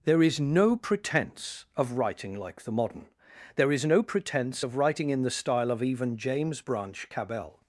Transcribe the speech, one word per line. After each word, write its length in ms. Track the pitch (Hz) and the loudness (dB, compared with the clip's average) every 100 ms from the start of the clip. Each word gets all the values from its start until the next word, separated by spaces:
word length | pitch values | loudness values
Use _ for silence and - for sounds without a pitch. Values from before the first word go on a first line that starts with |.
There 200 | - 165 | 4 6
is 160 | 160 151 | 4 4
no 360 | 143 165 214 | 2 4 4
pretense 880 | 240 - 202 - 156 - - - - - - | 2 0 -2 0 -2 -2 -10 -14 -14 -8 -2
of 140 | 127 | -2
writing 420 | 123 110 92 104 | 0 -2 -2 -10
like 300 | 101 92 - | -10 -10 -12
the 80 | - | -4
modern. 380 | 110 113 - - _ _ - - | -2 -2 -6 -18 _ _ -20 -8
There 160 | - 139 | 2 2
is 140 | 143 | 4
no 160 | 156 175 | 4 4
pretense 640 | 220 202 - 143 127 131 | 4 -4 -2 -2 -2 -4
of 140 | 131 127 | -4 2
writing 320 | 147 151 147 | 2 2 0
in 140 | 135 | 0
the 80 | 127 | 0
style 420 | - - 123 120 | -2 0 0 0
of 100 | 117 | 0
even 340 | 127 123 123 113 | -2 0 -2 -2
James 440 | 131 135 156 147 | -4 -2 -2 -4
Branch 500 | - 113 98 95 - | -4 -4 -4 -10 -8
Cabell. 560 | - 101 113 78 _ | -8 -6 -6 -8 _